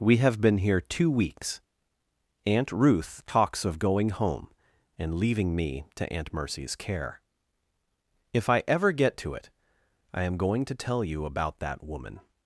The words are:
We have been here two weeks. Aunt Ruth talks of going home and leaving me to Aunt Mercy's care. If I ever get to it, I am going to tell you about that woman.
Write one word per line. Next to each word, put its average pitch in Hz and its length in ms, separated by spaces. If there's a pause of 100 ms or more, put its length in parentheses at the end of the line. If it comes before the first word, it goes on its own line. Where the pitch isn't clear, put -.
We 113 160
have 117 240
been 104 160
here 95 240
two 165 300
weeks. - 500 (840)
Aunt 113 240
Ruth 104 560
talks - 360
of 85 140
going 101 320
home 92 380 (500)
and 80 160
leaving 98 420
me 69 380
to - 180
Aunt 80 220
Mercy's 71 420
care. 82 460 (1120)
If 117 160
I 120 180
ever 185 260
get 139 240
to 69 180
it, - 160 (600)
I 92 120
am 90 140
going 101 280
to 135 80
tell 123 300
you 78 200
about 78 360
that 69 240
woman. 64 360 (260)